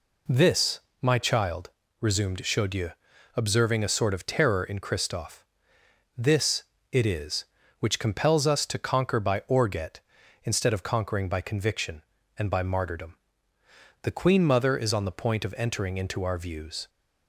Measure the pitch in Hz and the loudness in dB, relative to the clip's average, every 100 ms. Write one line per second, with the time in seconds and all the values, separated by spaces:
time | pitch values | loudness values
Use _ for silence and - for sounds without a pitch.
0 | _ _ - 127 175 - - - _ _ | _ _ 0 4 6 4 0 -4 _ _
1 | 127 123 - 120 95 82 - _ _ _ | 2 2 2 0 0 -4 -10 _ _ _
2 | 110 98 98 92 95 - 101 98 85 - | 0 2 0 -2 -2 -2 0 -2 -4 -8
3 | _ _ - - 107 110 117 113 104 - | _ _ -8 -4 2 2 2 2 0 0
4 | 113 92 - - 147 95 - 101 - 104 | 0 0 -4 2 2 2 -2 -6 -4 -4
5 | - 87 82 - _ _ _ _ _ _ | -4 -6 -10 -18 _ _ _ _ _ _
6 | _ - 120 156 - - - _ _ 131 | _ -2 2 2 2 -2 -6 _ _ 0
7 | 110 82 76 - - _ _ _ 110 - | 2 -2 -4 -8 -8 _ _ _ -2 0
8 | 117 95 151 160 143 143 - - - 131 | -2 2 2 4 2 0 -2 -6 0 0
9 | 131 120 101 98 - 131 113 90 80 - | 0 0 0 -2 2 2 2 -2 -8 -12
10 | _ _ - _ - 107 120 107 - 117 | _ _ -20 _ -4 0 0 0 0 -2
11 | 104 104 95 95 - 104 107 - - 80 | 0 -2 0 -2 -2 -2 -2 -2 -8 -10
12 | _ _ _ - 104 92 92 92 90 85 | _ _ _ -6 -2 0 0 -2 -2 -6
13 | 85 - _ _ _ _ _ - - _ | -12 -18 _ _ _ _ _ -20 -20 _
14 | - - 175 190 165 127 131 135 110 110 | -6 0 4 6 6 4 4 0 0 0
15 | 98 - 120 110 98 - 117 - 95 95 | -2 -2 -2 0 -2 -4 -4 -2 -4 -2
16 | 95 104 92 90 87 78 78 - - _ | -4 -4 -2 -4 -6 -8 -10 -12 -14 _
17 | _ _ | _ _